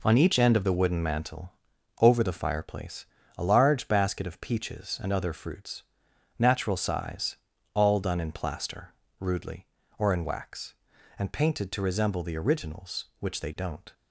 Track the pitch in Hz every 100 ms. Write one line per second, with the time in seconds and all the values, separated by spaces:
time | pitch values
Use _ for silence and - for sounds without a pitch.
0 | 110 117 180 - 123 110 95 90 92 87
1 | 82 76 - 78 90 _ _ _ _ _
2 | 117 120 101 85 76 76 - - 80 -
3 | - _ _ - 90 110 139 143 - 104
4 | 98 - 92 - - 113 - - - -
5 | 95 98 87 78 85 80 - - _ _
6 | _ _ _ - 117 131 - 92 - 82
7 | - 82 - - _ _ _ 104 104 104
8 | 92 87 80 - 76 69 - - 85 _
9 | _ _ 95 90 82 82 _ _ _ -
10 | 104 90 78 - - - - _ _ _
11 | - - 98 - 156 - 95 - 95 92
12 | 107 92 85 80 95 156 80 80 - -
13 | - _ 98 - 78 78 90 76 - _
14 | _